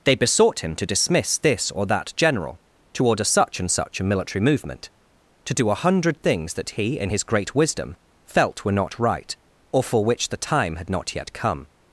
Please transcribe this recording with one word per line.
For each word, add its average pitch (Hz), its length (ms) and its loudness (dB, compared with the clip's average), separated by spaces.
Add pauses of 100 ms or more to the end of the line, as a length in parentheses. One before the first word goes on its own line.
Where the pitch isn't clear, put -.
They 135 120 4
besought 208 440 4
him 80 180 -4
to 101 80 -4
dismiss - 520 0
this - 340 0
or 101 140 -2
that 98 300 -2
General, 110 440 0 (340)
to 131 120 0
order 110 180 2
such - 360 2
and 90 100 -4
such - 300 -2
a 98 40 -2
military 95 380 0
movement; 110 480 0 (560)
to - 80 -6
do 117 160 2
a 101 60 2
hundred 170 460 2
things 87 340 -2
that - 160 -8
he, 110 280 -2
in 98 120 -2
his 101 140 -2
great 104 320 -2
wisdom, 131 420 0 (280)
felt - 400 0
were 101 80 2
not 98 260 0
right, 110 380 -2 (360)
or 131 100 2
for 107 220 2
which 117 240 0
the - 80 -6
time 98 400 -2
had 87 120 -10
not 90 260 -4
yet - 180 -10
come. 80 360 -4 (240)